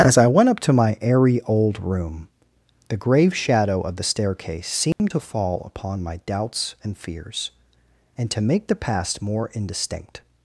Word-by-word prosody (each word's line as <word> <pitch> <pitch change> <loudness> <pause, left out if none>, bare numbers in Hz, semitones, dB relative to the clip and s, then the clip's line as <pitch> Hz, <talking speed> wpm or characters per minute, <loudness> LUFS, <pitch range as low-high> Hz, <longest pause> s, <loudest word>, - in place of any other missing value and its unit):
As 130 -1 +7
I 120 - +9
went 210 - +7
up 235 - +2
to 145 - +3
my 110 -4 +4
airy 125 +1 +4
old 110 -1 +1
room, 85 -4 -5 0.6
the 115 - -3
grave 140 - +4
shadow 105 -7 +2
of 90 -1 -6
the - - -5
staircase 95 -5 -3
seemed 195 +6 +1
to 165 -5 -2
fall 95 -9 -4
upon 95 -1 -8
my 85 0 -8
doubts 105 +3 -3
and 105 -2 -7
fears, 90 +1 -7 0.7
and 120 -2 -4
to 115 -3 -2
make 190 - +1
the 220 - +1
past 95 - -3
more 105 +3 -3
indistinct. 105 -5 -6
110 Hz, 170 wpm, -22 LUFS, 95-125 Hz, 0.7 s, I